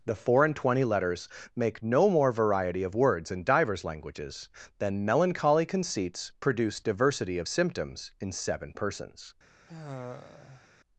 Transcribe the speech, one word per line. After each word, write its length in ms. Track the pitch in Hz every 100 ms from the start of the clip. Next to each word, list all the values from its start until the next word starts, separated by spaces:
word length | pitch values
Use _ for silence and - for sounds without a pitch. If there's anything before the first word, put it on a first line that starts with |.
The 100 | -
four 300 | 107 - 123
and 100 | 156
twenty 280 | 143 127 127
letters 460 | 127 101 90 87 - - -
make 280 | - 117 -
no 260 | 113 127 202
more 220 | 170 135
variety 500 | 113 107 95 90 90
of 140 | 92
words 340 | 107 131 87 82
in 140 | 92
divers 400 | 87 143 139 92
languages, 680 | 87 78 73 - 71 - - - - _
than 260 | 101 98
melancholy 640 | 101 123 185 175 151 156 165
conceits 640 | 190 175 - 90 - - -
produce 400 | 143 113 110 -
diversity 580 | 110 98 135 135 92 85
of 100 | 82
symptoms 640 | - 175 - 73 65 - _
in 140 | 98
seven 400 | - - 78 80
persons. 640 | - 101 - 50 - - _ _ _ _ 165 147 131 123 127 - - 127 131 _ _ _